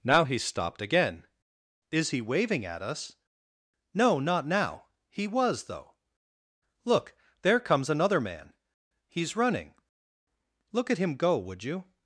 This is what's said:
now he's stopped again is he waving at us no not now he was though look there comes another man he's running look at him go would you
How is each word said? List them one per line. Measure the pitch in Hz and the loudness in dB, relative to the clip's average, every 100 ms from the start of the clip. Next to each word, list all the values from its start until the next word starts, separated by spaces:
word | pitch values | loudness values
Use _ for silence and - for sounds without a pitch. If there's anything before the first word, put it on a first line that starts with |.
now | 123 156 | 6 4
he's | 143 120 | 4 0
stopped | - - 87 - | -2 -2 -4 -4
again | 104 175 139 82 - _ _ _ _ _ _ | 0 2 0 -4 -18 _ _ _ _ _ _
is | 156 160 | -2 0
he | 131 | -4
waving | 110 143 226 170 | -2 -2 0 -2
at | 92 85 | -4 -8
us | 101 151 - _ _ _ _ _ _ _ _ | -8 -8 -12 _ _ _ _ _ _ _ _
no | 185 240 151 | 2 2 4
not | 143 175 143 | 2 0 0
now | 196 120 80 _ _ _ | 0 -2 -6 _ _ _
he | - 208 | -6 -2
was | 240 247 131 | 0 0 -2
though | - 82 - _ _ _ _ _ _ _ _ _ | -6 -12 -12 _ _ _ _ _ _ _ _ _
look | 240 240 - _ _ _ | 0 0 0 _ _ _
there | 180 233 | 2 2
comes | - 147 135 | 4 2 4
another | 151 190 185 | 2 2 2
man | 104 80 71 _ _ _ _ _ _ | -2 -8 -16 _ _ _ _ _ _
he's | 170 165 | -6 -4
running | 214 240 143 76 _ _ _ _ _ _ _ _ _ _ | 0 0 0 -6 _ _ _ _ _ _ _ _ _ _
look | 220 247 | -4 -2
at | 196 | 0
him | 185 131 | 0 2
go | 170 147 | 2 2
would | 92 95 | -2 -8
you | 117 185 180 _ | -8 -8 -10 _